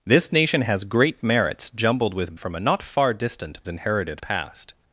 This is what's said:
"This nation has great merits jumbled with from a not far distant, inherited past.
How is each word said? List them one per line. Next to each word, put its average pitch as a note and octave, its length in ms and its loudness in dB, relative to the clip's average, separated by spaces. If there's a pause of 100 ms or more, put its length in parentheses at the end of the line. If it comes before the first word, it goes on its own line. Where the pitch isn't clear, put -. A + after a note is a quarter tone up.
"This C#3+ 260 4
nation D#3 300 4
has G2+ 220 0
great A#2 400 2
merits A2+ 460 0
jumbled A2+ 440 0
with F2 240 -4
from F2 180 -8
a E2+ 40 -6
not C#3+ 220 0
far C3+ 300 0
distant, G#2 560 -6
inherited F2 540 -4
past. - 580 -8 (180)